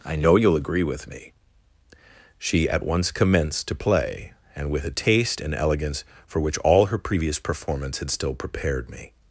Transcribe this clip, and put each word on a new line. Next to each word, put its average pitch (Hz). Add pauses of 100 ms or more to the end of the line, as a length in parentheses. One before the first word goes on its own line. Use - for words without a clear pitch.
I 78
know 80
you'll 104
agree 78
with 69
me." - (1040)
She -
at -
once 87
commenced 87
to -
play, 65 (220)
and 73
with 73
a 69
taste 117
and 78
elegance 73 (240)
for -
which 76
all 95
her 101
previous 80
performance 69
had 71
still 67
prepared 65
me. - (180)